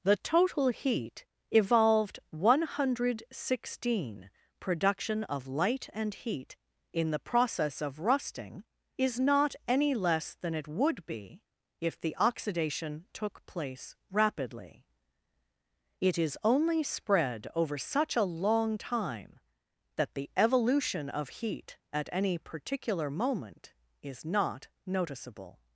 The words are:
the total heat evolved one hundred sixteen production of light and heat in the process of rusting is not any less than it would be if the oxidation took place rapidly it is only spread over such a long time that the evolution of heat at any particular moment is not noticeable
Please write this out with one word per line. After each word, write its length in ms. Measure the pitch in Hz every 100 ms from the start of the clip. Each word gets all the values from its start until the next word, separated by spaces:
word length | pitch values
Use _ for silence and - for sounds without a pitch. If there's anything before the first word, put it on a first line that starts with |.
the 140 | 185 208
total 520 | - 330 370 - 269
heat 560 | - 277 190 117 - - _ _
evolved 680 | 220 196 233 220 220 214 - _
one 320 | 156 196 285
hundred 580 | 330 - 262 240 247 226 -
sixteen 1000 | - - 254 - - 233 226 127 98 92 _ _ _
production 680 | - 165 196 202 - 214
of 220 | - 143 131
light 420 | 135 190 262 -
and 220 | 208 214
heat 400 | - 240 151 - - _ _ _
in 200 | 165 160
the 80 | 151
process 640 | - 240 247 - 151 -
of 160 | 147 143
rusting 640 | 180 277 - - 101 104 - _ _ -
is 220 | 254 233
not 360 | 262 285 285 - -
any 260 | 269 294
less 420 | 254 180 160 - -
than 140 | 170
it 120 | 160 147
would 380 | 160 294 240
be 380 | - 110 101 147 _ _ _ _
if 200 | 165 -
the 180 | 165 -
oxidation 880 | 208 - - 170 156 - 156 151 175
took 320 | - 208 -
place 500 | - 180 139 131 - - _
rapidly 760 | 196 214 - 123 120 90 - _ _ _ _ _ _ _ _ _ _ _ _
it 180 | 185 170
is 180 | 160 -
only 380 | 214 269 330 330
spread 640 | 294 - - 190 135 117 -
over 240 | 165 156 147
such 380 | - 269 311
a 140 | 254 190
long 500 | 165 196 226 226 214
time 600 | - 233 170 110 - - _ _ _ _ _ -
that 180 | 147
the 160 | - 139
evolution 760 | - 226 254 226 285 - 170 143
of 300 | 147 147 -
heat 360 | 226 156 - - _
at 160 | 151 -
any 280 | 185 202 175
particular 720 | - 156 - 277 - 180 147
moment 600 | 147 247 220 110 - - _ _ _
is 240 | 143 127
not 420 | 156 208 156 107 - _
noticeable 800 | - 190 170 139 127 107 92 104 _